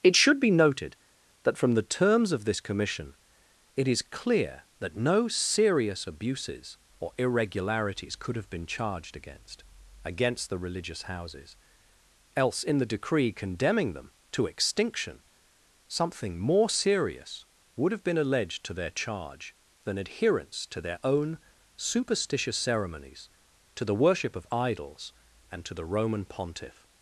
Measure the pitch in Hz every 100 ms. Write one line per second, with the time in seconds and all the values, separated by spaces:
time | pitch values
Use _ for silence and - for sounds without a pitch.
0 | 185 180 - 285 247 170 156 139 78 -
1 | _ _ _ _ - - 123 113 - -
2 | 196 226 214 139 107 101 - 101 104 -
3 | 71 - _ _ _ _ _ - 131 117
4 | - - 240 220 82 67 _ _ 92 87
5 | 127 202 233 - - - 214 165 107 95
6 | - 76 117 135 - 64 - - _ -
7 | 85 - 127 120 107 98 95 110 104 95
8 | - - - 113 - 87 82 - 110 90
9 | - 71 73 71 - - - - - -
10 | - 90 123 123 - 92 90 90 85 82
11 | - 90 85 73 71 - _ _ _ _
12 | _ _ _ - 131 - - 143 117 107
13 | - 160 120 - 98 90 143 226 135 71
14 | 69 _ _ - 92 - - - 226 -
15 | - 67 _ _ _ _ _ _ _ -
16 | 170 - 107 85 110 190 226 - 196 202
17 | 117 64 - - - _ _ - 160 220
18 | - 165 139 135 92 - - 87 82 -
19 | - 101 76 69 - _ _ _ - 98
20 | 95 - 226 131 71 - - 117 87 87
21 | 135 143 151 160 _ _ _ - - 233
22 | 254 233 - 135 - - - 113 95 78
23 | 67 - - _ _ _ _ - 117 104
24 | 156 185 120 - - 117 123 95 71 76
25 | - _ _ _ _ 85 85 87 82 101
26 | 110 107 95 - 87 - 60 - _ _